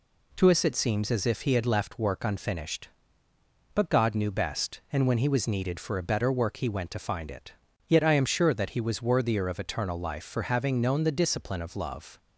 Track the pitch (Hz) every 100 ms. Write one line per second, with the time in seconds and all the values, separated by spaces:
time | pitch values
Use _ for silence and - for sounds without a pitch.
0 | _ _ _ - 185 170 170 - 123 104
1 | 107 117 120 107 147 123 113 104 - -
2 | 107 95 113 101 - 87 76 - - _
3 | _ _ _ _ _ _ _ - 185 135
4 | 113 110 104 101 82 - - - _ 139
5 | 131 117 143 135 117 101 92 85 - 98
6 | 87 107 123 127 110 - 123 98 87 -
7 | - 90 78 67 - - _ _ _ 160
8 | 156 147 131 - 170 107 98 123 113 107
9 | 117 127 117 107 92 87 92 - 98 87
10 | 85 76 - 117 101 123 135 127 120 143
11 | 160 139 170 - - 90 85 101 78 67
12 | - - _